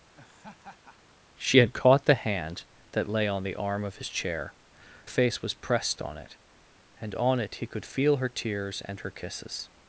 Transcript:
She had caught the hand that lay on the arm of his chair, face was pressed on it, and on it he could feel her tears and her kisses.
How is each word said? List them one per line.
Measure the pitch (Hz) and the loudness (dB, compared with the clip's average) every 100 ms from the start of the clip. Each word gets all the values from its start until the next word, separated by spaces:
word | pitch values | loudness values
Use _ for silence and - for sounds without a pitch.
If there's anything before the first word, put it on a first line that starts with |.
| _ - 127 - 214 - 196 180 - - _ - _ - | _ -20 -20 -20 -20 -18 -20 -20 -20 -20 _ -20 _ -6
She | - 131 | 6 8
had | 120 | 8
caught | - 127 135 - | 6 6 6 6
the | 135 | 2
hand | 113 98 80 90 - - - | 2 -4 -4 -10 -14 -20 -6
that | 113 98 | -4 -2
lay | 110 104 | 0 0
on | 98 | 0
the | 95 | -4
arm | - 101 101 | -4 -4 -2
of | 101 - | -4 -8
his | - | -10
chair, | - 92 82 71 - - - - - - | -6 -4 -4 -6 -12 -20 -20 -20 -20 -4
face | - 123 - | 2 2 0
was | 107 | -6
pressed | - - 120 - - | -8 -2 0 0 -6
on | - 76 | -8 -10
it, | 65 - - - - - - - | -14 -20 -20 -20 -20 -20 -20 -10
and | 107 - | -8 0
on | 123 127 | 2 2
it | 110 - | -2 -6
he | - | -6
could | 110 - | -6 -4
feel | - 143 139 | 0 2 2
her | 127 | 0
tears | - 113 101 98 - - | -4 -4 -2 -4 -6 -10
and | 98 | -8
her | 98 | -10
kisses. | - 87 - - - - - | -10 -10 -10 -10 -12 -12 -18